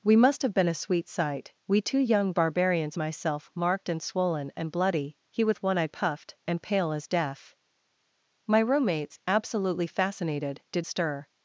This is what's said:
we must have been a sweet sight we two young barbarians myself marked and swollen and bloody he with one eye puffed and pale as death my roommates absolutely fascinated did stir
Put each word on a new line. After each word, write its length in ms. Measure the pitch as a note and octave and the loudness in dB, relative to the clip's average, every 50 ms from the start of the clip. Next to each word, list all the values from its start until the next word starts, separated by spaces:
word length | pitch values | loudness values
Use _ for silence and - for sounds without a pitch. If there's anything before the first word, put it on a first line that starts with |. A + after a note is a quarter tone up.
| _ | _
we 120 | G3+ A3 | 6 6
must 260 | A3 A#3+ C#4 C#4+ - | 8 8 6 4 2
have 120 | - A#3+ F#3 | -2 0 2
been 140 | G3 F3+ | 2 2
a 60 | F3 E3 | 2 0
sweet 340 | - - - F#3 F3 - | -4 -2 0 0 -2 -2
sight 460 | - - - D#3+ D3 C#3+ C3+ - - _ _ _ | -4 -4 -2 -2 -2 -2 -6 -8 -14 _ _ _
we 120 | - G3 G#3+ | 2 2 2
two 200 | - - - C4+ | 2 2 0 0
young 340 | C4+ A3 A3+ G3+ G3+ F#3+ E3+ | 2 2 2 2 2 0 2
barbarians 640 | F#3 E3 D#3+ D#3 F3+ F3+ F#3 F3+ E3 D#3 D3+ - | 2 0 2 2 2 2 2 2 0 -2 -2 -4
myself 560 | E3 D#3 D#3 D#3 - - E3 D3 D3 - - | -4 -4 -4 -6 -4 -2 -2 -2 -2 -6 -10
marked 360 | _ F3 F3 F3 F#3 F#3+ _ - | _ -2 0 0 0 -2 _ -4
and 120 | E3 D#3+ | -4 -4
swollen 520 | - - - F#3 F#3 F3+ E3 D3 C#3+ C#3+ - | -6 -4 -2 0 0 0 0 -2 -4 -6 -6
and 160 | - E3 D#3+ | -6 -6 -4
bloody 460 | - F3 F#3 G3 F#3 D3+ C#3 C#3+ - _ _ _ | -2 0 0 0 0 -2 -4 -4 -10 _ _ _
he 140 | _ - | _ 0
with 180 | A3+ G#3+ G#3+ - | 0 0 0 0
one 160 | - F#3+ F#3+ | 0 0 0
eye 120 | F3+ D#3+ D3+ | 0 0 -2
puffed 480 | - - G#3 E3+ D3 - - - - _ _ | -4 -2 -2 -2 -2 -4 -10 -20 -20 _ _
and 160 | - E3+ E3+ | -4 -4 -4
pale 300 | - - G#3 G3 F3+ D#3 | -2 -2 0 0 0 0
as 160 | D#3 D3+ - - | -2 -4 -4 -2
death 480 | - F3 D#3 C#3 - - - - _ _ _ _ _ _ _ _ _ _ _ _ _ _ _ _ _ _ _ | -2 0 0 -2 -6 -10 -16 -20 _ _ _ _ _ _ _ _ _ _ _ _ _ _ _ _ _ _ _
my 140 | - G#3+ A3 | 2 2 2
roommates 580 | A3 A#3 C4+ D4 C4+ G3+ E3 D3+ D3 - - _ _ | 4 2 2 2 2 2 0 0 -4 -6 -10 _ _
absolutely 600 | - F#3+ G#3+ - - - G#3 F#3+ F#3 F3 F3 F3 | 0 0 0 0 -2 -4 -2 -2 -2 0 -2 -2
fascinated 720 | E3 _ - F#3 G3 G3 - F#3 D#3+ D3 D3 D3 C#3 C#3 - _ _ | -2 _ -2 -2 -2 -2 -4 -4 -2 -2 -2 -4 -6 -6 -8 _ _
did 140 | - F3+ E3 | -6 -6 -6
stir 400 | - - - E3+ D#3 C#3+ C#3 C#3+ _ _ _ | -4 -4 -4 -2 -2 -4 -6 -10 _ _ _